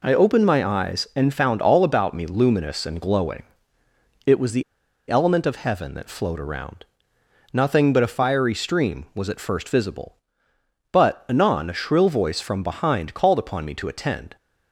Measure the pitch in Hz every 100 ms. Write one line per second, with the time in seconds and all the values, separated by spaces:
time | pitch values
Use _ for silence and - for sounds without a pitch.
0 | 131 131 208 233 208 143 95 101 92 90
1 | - - 135 139 131 113 95 156 175 127
2 | 98 - 82 95 123 101 76 - - 82
3 | 90 101 82 - - _ _ _ _ _
4 | _ _ - 135 127 120 - _ _ _
5 | - 120 175 175 151 131 123 101 73 67
6 | - - 92 80 71 69 67 - - _
7 | _ _ _ _ _ 127 139 156 147 127
8 | 120 - 127 135 127 107 - 175 120 67
9 | 71 - 98 - - 90 - 131 98 78
10 | - _ _ _ _ _ _ _ _ 185
11 | 131 - - 127 202 95 82 85 - 156
12 | 190 135 80 - - 101 92 - 165 117
13 | 80 - 185 185 - 90 76 69 95 -
14 | 147 80 60 - _ _ _